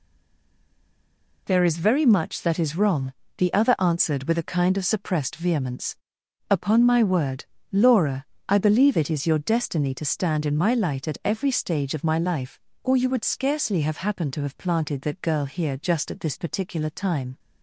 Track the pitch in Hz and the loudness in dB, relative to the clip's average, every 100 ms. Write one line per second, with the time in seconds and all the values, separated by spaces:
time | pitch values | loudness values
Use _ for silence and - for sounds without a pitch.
0 | _ _ _ _ _ _ _ _ _ _ | _ _ _ _ _ _ _ _ _ _
1 | _ _ _ _ - 185 175 165 185 277 | _ _ _ _ -2 2 2 2 2 4
2 | 294 190 160 - 170 165 156 156 208 151 | 4 4 0 -4 -2 0 -2 0 0 0
3 | 131 - - - 180 202 226 - 180 165 | -4 -10 -20 -2 0 2 2 2 2 0
4 | - 139 135 165 - 175 180 185 180 208 | -2 -2 0 -2 -2 0 2 0 -2 -4
5 | - 170 131 - 175 160 131 123 - - | -2 -2 -2 -4 -2 0 -2 -6 -10 -12
6 | _ _ _ _ _ 190 196 226 240 240 | _ _ _ _ _ -2 2 4 4 4
7 | 208 185 139 131 - - - 196 247 226 | 2 2 0 -4 -12 -20 -4 2 4 4
8 | 151 135 - - - 202 208 214 277 196 | 2 -2 -10 -18 0 2 4 4 4 4
9 | 147 151 165 156 147 233 - 160 139 131 | 0 -2 0 0 2 -2 0 -2 -2 -2
10 | 151 - 175 151 147 147 190 247 180 135 | -6 -2 0 0 0 0 2 2 0 -2
11 | - 143 202 220 277 - - 156 139 147 | -4 -4 -4 -2 -2 -2 -2 -2 -2 -2
12 | 160 160 170 156 131 - _ - - 262 | 0 0 0 -2 -4 -12 _ -8 0 0
13 | 254 262 - - 269 302 - 185 147 151 | 0 -2 -4 -4 -2 -2 -2 0 0 -2
14 | 196 - 151 147 143 - 185 165 151 139 | -4 -2 -4 -2 -6 -4 -2 -2 -2 -4
15 | 151 - 170 156 139 - 156 135 - 165 | -4 -4 -2 -2 -2 -2 -4 -2 -2 -2
16 | - 170 156 - 160 - 180 165 151 - | -4 -4 -6 -4 -6 -4 -4 -4 -4 -4
17 | 196 151 127 135 _ _ | -2 -2 -4 -10 _ _